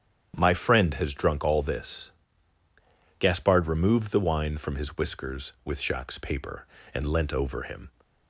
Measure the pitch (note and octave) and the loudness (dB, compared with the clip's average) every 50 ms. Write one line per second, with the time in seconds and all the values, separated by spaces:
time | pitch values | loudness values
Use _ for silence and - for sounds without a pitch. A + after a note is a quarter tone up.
0 | _ _ _ _ _ _ - - F2 F2+ F2+ - - - A#2+ A2+ F#2+ E2 D2 - | _ _ _ _ _ _ -2 2 4 4 4 2 2 4 4 6 6 2 0 -2
1 | F2+ C#2+ C#2 - - E2+ D2+ D2 - D#2 D2+ D2+ C#2+ C#2+ B1+ A#1 - - - - | -2 -4 -2 0 0 0 0 2 0 2 2 2 0 0 -4 -4 -4 -6 -8 -8
2 | - - _ _ _ _ _ _ _ _ _ _ _ _ _ _ _ _ _ _ | -10 -14 _ _ _ _ _ _ _ _ _ _ _ _ _ _ _ _ _ _
3 | _ _ _ _ - F#2 F2+ - - G2 F#2 F2+ E2+ D#2+ D#2+ D#2 F2 G2+ A#2 A#2 | _ _ _ _ 2 2 2 4 4 6 6 6 4 2 0 2 4 4 4 2
4 | A2 G#2 - G#2+ G2 E2 D#2 D#2 D#2 D2+ D#2 D#2 - D#2+ C#2+ C#2 D2 - - - | 2 2 0 2 2 2 0 0 -2 -2 -4 -6 -6 -6 -4 -4 -6 -6 -4 -2
5 | D2+ C#2 - - C2+ C2 C2+ C2+ - - _ _ _ C#2+ C#2+ - - - C2+ B1+ | -2 -2 -2 -4 -6 -10 -8 -8 -10 -12 _ _ _ -8 -6 -4 -2 -4 -4 -4
6 | B1 - - - - - D2 C2+ - - G1+ - - _ - - - - - - | -4 -8 -8 -8 -4 -4 -6 -6 -4 -10 -12 -14 -16 _ -20 -20 -20 -8 -6 -4
7 | D2 D2 D#2 E2 D#2 C#2 C2+ C2 C#2+ B1+ - B1+ - - - G1+ - - _ _ | -2 0 0 0 0 0 -2 -2 -2 -2 -4 -8 -8 -8 -12 -14 -14 -18 _ _
8 | _ _ _ _ _ | _ _ _ _ _